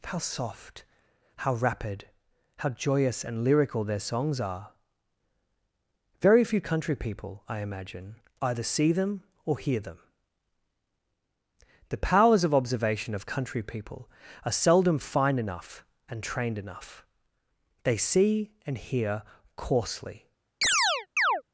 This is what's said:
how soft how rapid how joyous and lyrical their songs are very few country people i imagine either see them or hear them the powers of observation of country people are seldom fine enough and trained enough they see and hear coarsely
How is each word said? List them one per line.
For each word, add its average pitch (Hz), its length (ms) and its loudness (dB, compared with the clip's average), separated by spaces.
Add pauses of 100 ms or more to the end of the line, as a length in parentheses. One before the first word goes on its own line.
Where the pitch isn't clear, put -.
how - 140 -6
soft - 640 -8 (540)
how 135 160 0
rapid 113 520 -2 (520)
how 147 120 -2
joyous 135 540 0
and 117 200 -4
lyrical 135 400 4
their 104 160 -2
songs 127 400 -2
are 98 340 -6 (1500)
very 220 240 8
few 214 180 0
country 160 340 -2
people 101 520 -8
i 110 120 -6
imagine 98 580 -8 (240)
either 120 220 -2
see 151 280 2
them 190 320 -2 (220)
or 151 120 0
hear 127 220 -2
them 95 200 -12 (1900)
the 120 80 -6
powers 208 460 6
of 156 100 4
observation 113 600 0
of 98 120 -6
country 127 380 -4
people - 460 -10 (360)
are 117 60 -2
seldom 175 480 4
fine 139 400 0
enough 95 440 -8 (240)
and 113 160 -10
trained 117 340 -4
enough - 480 -14 (760)
they 120 140 2
see 208 560 2 (120)
and 139 120 -4
hear 107 460 -2 (320)
coarsely - 720 -4 (1300)